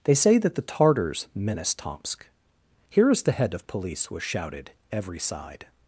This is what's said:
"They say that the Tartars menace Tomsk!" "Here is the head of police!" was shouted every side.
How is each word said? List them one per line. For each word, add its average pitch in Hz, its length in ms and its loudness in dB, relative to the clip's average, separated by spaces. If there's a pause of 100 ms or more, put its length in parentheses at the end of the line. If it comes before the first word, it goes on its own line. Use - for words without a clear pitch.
"They 143 100 4
say 214 240 6
that 208 180 0
the 135 60 -4
Tartars 131 720 2
menace 98 380 -4
Tomsk!" - 520 -10 (640)
"Here 233 220 4
is 233 120 2
the 123 100 2
head 110 220 0
of - 120 -10
police!" 90 440 -8
was 85 120 -8
shouted 78 500 -8 (180)
every 95 280 -6
side. 73 480 -10 (200)